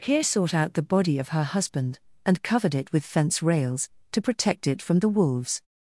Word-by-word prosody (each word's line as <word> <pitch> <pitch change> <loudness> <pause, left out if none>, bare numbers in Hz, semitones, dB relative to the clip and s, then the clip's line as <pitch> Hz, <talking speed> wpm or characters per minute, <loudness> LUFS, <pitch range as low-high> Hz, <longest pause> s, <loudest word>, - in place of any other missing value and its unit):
Here 295 +4 +2
sought 190 - +1
out 155 -1 0
the 160 -2 -1
body 180 -7 +2
of 135 - -6
her 155 -2 0
husband, 145 -5 -3 0.3
and 185 -3 +3
covered 220 -9 +1
it 135 +3 -4
with 155 -2 +2
fence 160 +1 +1
rails, 145 -5 0 0.2
to 225 - +1
protect 205 -5 0
it 135 -2 -1
from 175 +1 +2
the 215 +2 +3
wolves. 135 - +1
165 Hz, 205 wpm, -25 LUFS, 140-195 Hz, 0.3 s, and